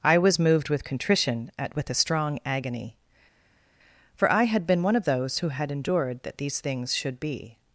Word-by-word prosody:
I 160 +2 +7
was 180 0 +5
moved 160 -3 +3
with 145 -2 -1
contrition 130 - 0
at 140 - -6
with 150 -2 -4
a 125 - -4
strong 150 0 +1
agony, 125 -4 -5 1.2
for - - +3
I 225 +3 +5
had 220 -6 0
been 180 -1 +3
one 205 +5 +3
of 225 - 0
those 130 -2 0
who 170 - -2
had 145 0 -4
endured 140 -3 -2
that - - -10
these 140 0 -3
things 130 -4 -4
should 135 -4 -2
be. 115 -7 -8
145 Hz, 195 wpm, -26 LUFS, 130-165 Hz, 1.2 s, I